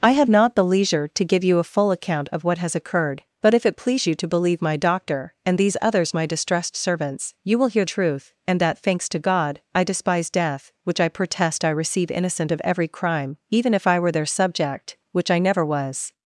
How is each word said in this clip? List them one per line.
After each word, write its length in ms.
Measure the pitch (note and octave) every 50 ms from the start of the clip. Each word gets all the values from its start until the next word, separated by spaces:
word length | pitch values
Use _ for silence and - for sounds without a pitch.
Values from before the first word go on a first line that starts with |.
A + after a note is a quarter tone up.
| -
I 100 | A3+ C4
have 180 | C#4+ D4 B3
not 260 | G#3+ G#3 A3+ A#3+ _
the 80 | G#3+ F#3
leisure 460 | F3+ F#3 G3 G3+ - - D3+ D3 D3+
to 160 | _ - F#3+
give 180 | E3 F#3+ F3+ F#3
you 160 | F3+ F3+ F3
a 60 | E3+
full 260 | - - G3+ G3+ G3+
account 380 | F#3 F3+ - - E3+ D3 C#3+ -
of 140 | - D#3+ D#3
what 140 | F3 F3 E3+
has 140 | F3+ E3 -
occurred; 500 | E3 _ - - F3 D#3+ D3 C3+ C#3+ _ _ _ _
but 120 | - G#3+ A3+
if 120 | A#3 -
it 100 | A3 -
please 320 | - - B3 B3+ C4 -
you 80 | - D#3+
to 140 | - - E3
believe 320 | F3 E3+ F3 F3 F3 E3
my 160 | E3+ D#3 D#3
doctor 560 | D3 F#3 F3 F3 F#3+ _ - D3+ C3+ C3 - _ _ _
and 140 | F#3 F#3 F3+
these 160 | G3 G3+ - -
others 320 | - A3+ G#3+ F#3+ E3+ - -
my 120 | E3 D#3+
distressed 520 | D3+ E3 D#3 - - F#3 F3 E3+ - -
servants, 580 | - - F#3+ F3 D#3+ D#3 C#3 C3+ - - - _ _ _
you 160 | F#3+ A3 A#3+
will 80 | C4+
hear 180 | B3 G3 A3 F#3+
truth, 460 | E3+ - G3+ F#3 E3 C#3+ C#3 - _ _ _ _
and 140 | - F3+ F3
that, 200 | F3 D#3+ - _
thanks 280 | - G3 F#3 F3 -
to 120 | - - E3
God, 420 | - F#3+ F#3 F3+ D#3 D3 C#3+ - _ _ _
I 120 | F3+ F#3
despise 440 | G3+ F#3+ - - G3 F3+ F3 E3 -
death, 440 | - F#3 E3+ D#3 C#3 C#3 - - _ _ _
which 160 | F3+ E3+ -
I 80 | E3+
protest 560 | E3 _ - F#3+ F3 - - F3+ E3 - - -
I 60 | D#3+
receive 420 | D3+ D3+ D#3+ - - F#3+ F3 D#3+
innocent 400 | - F3 F3+ F3+ - - E3 E3+
of 80 | E3+ D#3 -
every 240 | F3+ F3+ - E3+ D#3+
crime, 480 | - - - E3+ E3 D3+ C#3 C3+ D3+ _ _ _
even 240 | G#3+ A#3 A#3+ B3 G#3+
if 140 | F#3+ -
I 100 | F#3+ F3 F3
were 100 | F3 F3
their 140 | D#3 D#3 D3+
subject, 720 | - - - F#3+ F3+ E3 - D#3+ C#3 C#3 - _ - - _ _ _ -
which 180 | F3+ F3 -
I 80 | F3+ F3
never 260 | F#3 F#3+ G3 F#3 D#3+
was. 460 | D3+ D3+ C#3+ C3+ C3+ C3 - - - _ _ _ _